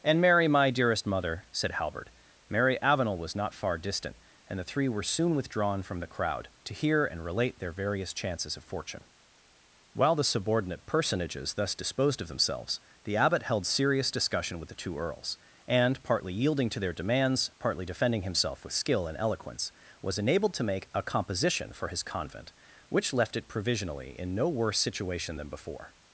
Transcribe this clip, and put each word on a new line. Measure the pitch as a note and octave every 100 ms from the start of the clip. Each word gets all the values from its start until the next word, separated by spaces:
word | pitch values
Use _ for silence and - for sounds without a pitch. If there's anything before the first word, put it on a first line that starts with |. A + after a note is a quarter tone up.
"And | D3 D#3+
Mary, | F3+ F3 E3
my | C#3+ C#3
dearest | B2 A#2+ G#2+
mother?" | G#2+ F#2+ F2 F2 -
said | - G#2
Halbert. | - D#2 - - - - - _
Mary | G#2 B2+ B2+
Avenel | C3+ D3 A2+ F#2
was | E2
not | G#2 G#2
far | - G2 E2+
distant, | F#2+ - D#2+ - - - -
and | G2
the |
three | F2+ C#3+ C3+
were | G#2
soon | F#2+ - E3+
withdrawn | D3+ - G#2+ G2+ G2
from | F#2+ F2+
the | E2+
crowd, | - F2 C2+ - -
to | -
hear | G2+ D3+ D#3
and | D3 E2
relate | E2+ F2+ B2 -
their | F2+
various | E2 G2+ G2+ F2+
chances | - F#2+ E2+ D2+ -
of |
fortune. | - F2 - - - _ _ _ _ _ _ _ _
While | G#2+ C#3
the | D#3+
subordinate | C3 A#2 G2+ A2+ F#2 E2
personages | - D#3 D#3+ F#2+ E2 C#2 C#2
thus | - G2+
disposed | - - - C#3+ C3+
of | E2
themselves, | D2 - B1+ A#1 - - -
the | - G#2
Abbot | C#3+ E3+
held | - A2
serious | F2+ - C#3 C3+ B2+
discussion | A2+ - F#2 - E2+
with | D#2+
the |
two | - G2 D2
Earls, | E2 - - - - - -
and, | B2 B2 C3
partly | - A2+ F#2
yielding | F#2+ C#3 C#3+ A#2
to | G#2+
their | F#2+
demands, | E2 F2+ B2+ C3 C3 - -
partly | A#2+ E2+
defending | F2+ F2 B2+ A2+
himself | F#2 E2+ D#2 C2+
with | D#2+
skill | - - A2+ E2
and | D#2+
eloquence, | A2 F#2 - A#1 - - - -
was | F#2+ F#2+
enabled | G#2 F#3 G3+
to | -
make | A2 F#2+ -
a | G2
composition | - A2+ - F#2 E3 - -
for | - F#2
his | F#2
Convent, | - F#2 D#2 - - - - - -
which | E3+ -
left | B2+ A2
it | A#2 -
provisionally | A2+ G#2 A2+ F#2 C#2+ C2 B1
in | F2+
no | F#2+ D#3+
worse | C3+ A2+ G#2
situation | A#2+ - F#2 F2 - D2+
than | D2
before. | D#2 - C2+ - - -